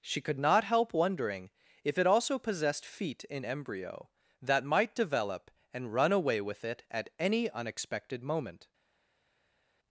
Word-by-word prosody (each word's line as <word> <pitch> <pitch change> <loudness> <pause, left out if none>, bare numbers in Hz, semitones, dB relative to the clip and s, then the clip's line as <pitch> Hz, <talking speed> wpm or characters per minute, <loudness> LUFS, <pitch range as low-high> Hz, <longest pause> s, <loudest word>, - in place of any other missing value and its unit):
She - - -3
could 150 -3 -3
not 150 +10 +6
help 230 0 +2
wondering 160 - 0 0.3
if 145 - -1
it 180 0 +5
also 235 +7 +4
possessed 150 -11 -1
feet 120 - -7
in 140 -3 -7
embryo 125 -8 -7 0.3
that 135 +1 +3
might 155 - +3
develop 150 - -1 0.2
and 125 -3 -8
run 130 - +5
away 170 - +3
with 105 +2 -7
it 115 +1 -5
at 110 -1 -5
any 220 +6 +2
unexpected 115 +1 -6
moment. 150 - -4
145 Hz, 145 wpm, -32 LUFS, 115-190 Hz, 0.3 s, not